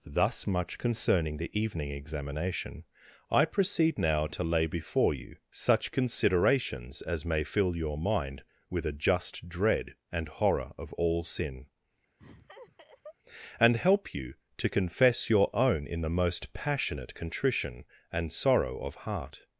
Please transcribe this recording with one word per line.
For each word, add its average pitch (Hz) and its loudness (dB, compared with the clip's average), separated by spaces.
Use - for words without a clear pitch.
Thus 87 0
much 90 -2
concerning 87 2
the 80 -4
evening 85 -2
examination, 71 -4
I 120 4
proceed 165 0
now 78 2
to - -4
lay 82 2
before 82 0
you 60 -8
such - 2
considerations 98 0
as 80 -4
may 80 0
fill 92 0
your 78 -2
mind 76 -2
with 85 -2
a 76 0
just 87 0
dread 85 0
and 85 -2
horror 73 0
of 73 -8
all 85 2
sin, 69 -4
and 117 6
help 190 2
you 65 -6
to 107 0
confess 110 2
your 104 4
own 98 2
in 82 -4
the 80 0
most 87 0
passionate 85 -4
contrition 78 -4
and 82 -2
sorrow 78 2
of 69 -6
heart. 82 -8